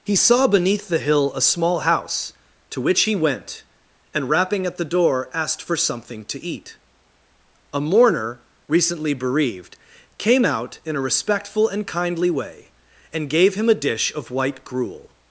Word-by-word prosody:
He 205 Hz, -, -1 dB
saw 245 Hz, +7 st, +6 dB
beneath 200 Hz, -1 st, +2 dB
the 170 Hz, -, +1 dB
hill 145 Hz, -2 st, +1 dB
a 135 Hz, -, -4 dB
small 170 Hz, +5 st, +3 dB
house, -, -, 0 dB, 0.4 s
to -, -, -5 dB
which 370 Hz, -, +4 dB
he 215 Hz, -1 st, +1 dB
went, 155 Hz, -7 st, -3 dB, 0.5 s
and -, -, -2 dB
rapping 185 Hz, +1 st, +1 dB
at 180 Hz, -, -5 dB
the 175 Hz, -, -3 dB
door 165 Hz, -7 st, +1 dB
asked 160 Hz, 0 st, -2 dB
for 170 Hz, -, -3 dB
something 120 Hz, -8 st, -3 dB
to -, -, -8 dB
eat. -, -, -9 dB, 0.9 s
A 145 Hz, -, -2 dB
mourner, 150 Hz, -, +3 dB, 0.3 s
recently 160 Hz, -1 st, +1 dB
bereaved, 130 Hz, -, -3 dB, 0.4 s
came 245 Hz, +4 st, +4 dB
out 115 Hz, -, -2 dB
in 155 Hz, -1 st, -4 dB
a 140 Hz, -, -2 dB
respectful 205 Hz, -, +1 dB
and 210 Hz, 0 st, -5 dB
kindly 175 Hz, -1 st, -1 dB
way, 145 Hz, -, -7 dB, 0.4 s
and 155 Hz, -3 st, -4 dB
gave 180 Hz, +7 st, +4 dB
him 215 Hz, +4 st, -1 dB
a 225 Hz, -, +7 dB
dish 140 Hz, -, -1 dB
of 140 Hz, -5 st, -8 dB
white 130 Hz, +1 st, -3 dB
gruel. 125 Hz, -1 st, -7 dB
165 Hz, 165 wpm, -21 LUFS, 135-195 Hz, 0.9 s, a